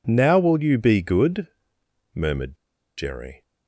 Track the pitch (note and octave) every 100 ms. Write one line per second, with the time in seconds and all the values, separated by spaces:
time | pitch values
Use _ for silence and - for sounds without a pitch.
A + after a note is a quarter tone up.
0 | - A#2 C#3 F#3 E3+ D#3+ D3+ C3 A2+ G#2
1 | F2+ F2+ D3+ F#3 E3 _ _ _ _ _
2 | _ - D#2 C#2+ C2+ - _ _ _ -
3 | C#2+ B1+ B1+ - _ _